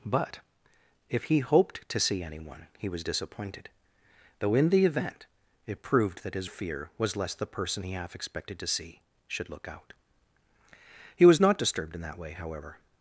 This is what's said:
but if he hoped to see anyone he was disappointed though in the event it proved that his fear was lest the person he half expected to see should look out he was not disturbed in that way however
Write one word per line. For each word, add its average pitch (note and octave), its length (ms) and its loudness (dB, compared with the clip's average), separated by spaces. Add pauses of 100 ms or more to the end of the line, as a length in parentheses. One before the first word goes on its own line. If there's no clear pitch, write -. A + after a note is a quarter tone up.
but - 340 0 (680)
if - 160 -2
he D#3 140 4
hoped D3+ 500 2
to A2+ 100 -2
see G2 240 0
anyone D#2 440 -12 (100)
he G#2 120 -6
was F2 140 -6
disappointed - 680 -8 (680)
though G#2 160 2
in D3+ 140 4
the F#3+ 160 6
event C3+ 420 -2 (400)
it G2+ 160 -8
proved G#2+ 400 2
that G2 100 -8
his F#2+ 160 -4
fear D#2 520 -8
was G#2+ 180 0
lest F#2+ 220 -4
the G#2 80 -4
person F#2+ 380 -6
he F#2+ 80 -6
half F2+ 240 -8
expected - 420 -10
to F2 100 -8
see E2 340 -8 (260)
should - 220 -6
look - 180 -12
out - 260 -16 (1200)
he F3 100 8
was E3+ 140 10
not G3 180 4
disturbed E2 360 -2
in E2+ 80 -8
that E2 160 -10
way D#2+ 140 -10
however D#2+ 460 -10 (220)